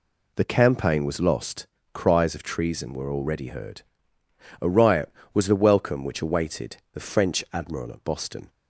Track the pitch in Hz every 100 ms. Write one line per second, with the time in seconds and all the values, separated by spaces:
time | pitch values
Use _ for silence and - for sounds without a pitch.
0 | _ _ _ - 110 - 123 127 87 78
1 | 71 69 87 64 - - - _ _ -
2 | - 85 82 78 - - 85 80 60 65
3 | 69 71 69 76 64 60 52 - _ _
4 | _ _ _ _ - - 87 92 113 85
5 | - _ - 104 98 101 107 101 - 71
6 | 67 - 80 85 80 - 57 - _ -
7 | - - 95 - - 85 80 73 58 58
8 | - 76 - - - _